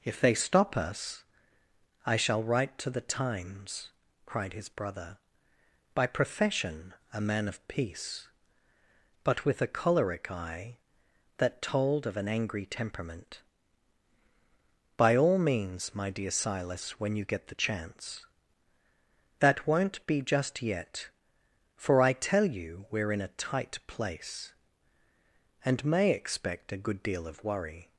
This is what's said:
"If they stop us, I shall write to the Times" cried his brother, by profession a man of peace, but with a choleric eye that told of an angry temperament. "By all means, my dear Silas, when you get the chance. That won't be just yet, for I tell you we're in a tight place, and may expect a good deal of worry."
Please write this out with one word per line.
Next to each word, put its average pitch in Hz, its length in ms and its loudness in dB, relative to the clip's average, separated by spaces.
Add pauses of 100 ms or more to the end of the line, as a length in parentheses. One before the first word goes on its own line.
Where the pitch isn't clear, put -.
"If - 160 -6
they 127 140 6
stop - 420 4
us, - 480 -4 (800)
I 117 100 2
shall 110 280 2
write 120 360 0
to - 100 -6
the 123 120 -4
Times" 98 920 -6 (340)
cried 98 280 -6
his 107 160 -12
brother, 98 480 -10 (760)
by 127 140 4
profession 92 880 -2 (180)
a 107 80 -4
man 107 260 0
of - 220 -8
peace, - 600 -6 (960)
but - 200 2
with 139 180 2
a 123 60 2
choleric 117 640 0
eye 87 460 -8 (600)
that - 240 0
told 139 460 2
of 98 80 -4
an 101 140 -2
angry 107 360 -2
temperament. 90 760 -8 (1500)
"By 117 220 8
all 170 200 6
means, 110 560 0
my 101 160 -2
dear 95 220 -4
Silas, 90 680 -4
when 107 180 0
you 101 80 -2
get - 220 -2
the - 80 -14
chance. - 680 -4 (1120)
That 139 280 6
won't 180 380 2
be 147 160 2
just 139 400 0
yet, 98 480 -6 (680)
for 135 260 6
I 131 120 6
tell 202 320 4
you 92 440 -4
we're 107 220 0
in 101 100 0
a 95 140 -6
tight - 520 -4
place, - 680 -8 (1120)
and 131 180 2
may 175 280 4
expect - 600 -4
a 98 120 -8
good 104 200 -4
deal 90 240 -4
of - 160 -14
worry." 87 440 -6 (100)